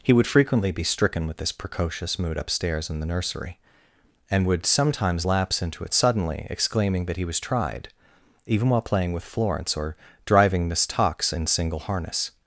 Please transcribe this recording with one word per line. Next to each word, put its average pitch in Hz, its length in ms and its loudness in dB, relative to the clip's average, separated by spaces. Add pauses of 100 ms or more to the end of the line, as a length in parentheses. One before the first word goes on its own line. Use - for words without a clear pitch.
He 127 100 6
would 120 140 6
frequently 120 440 4
be 87 120 -4
stricken 87 440 0
with 80 100 -6
this 80 140 -4
precocious - 640 -4
mood 82 200 -2
upstairs 78 520 -2
in 78 100 -4
the 78 60 -4
nursery; 87 540 -4 (720)
and 98 180 4
would 90 180 2
sometimes 92 600 2
lapse 95 380 0
into 85 220 -6
it - 80 -6
suddenly, 101 580 0
exclaiming 95 560 0
that 87 100 -4
he 92 80 -2
was 85 160 -4
tried: 85 480 -4 (580)
even 113 220 2
while 117 140 4
playing 92 300 0
with 85 120 -4
Florence, - 520 -2
or 78 200 -4 (280)
driving 92 440 6
Miss 82 180 0
Tox - 460 0
in 80 140 -2
single 80 340 -2
harness. 85 500 -4 (160)